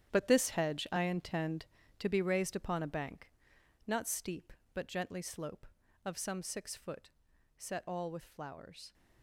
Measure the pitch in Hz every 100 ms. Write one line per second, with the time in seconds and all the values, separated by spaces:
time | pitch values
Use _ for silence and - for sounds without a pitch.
0 | _ 202 196 254 - - 156 147 - 180
1 | 175 180 - 170 160 160 - - - -
2 | 202 190 180 185 185 185 - 170 156 151
3 | 139 - - _ - - _ _ - 220
4 | - - - 170 - - _ - - 180
5 | 180 180 - - 151 - - - _ _
6 | 196 170 - 185 180 208 - - - -
7 | - _ _ _ _ _ - 185 - 180
8 | 175 165 - - 143 82 - 165 - _
9 | - -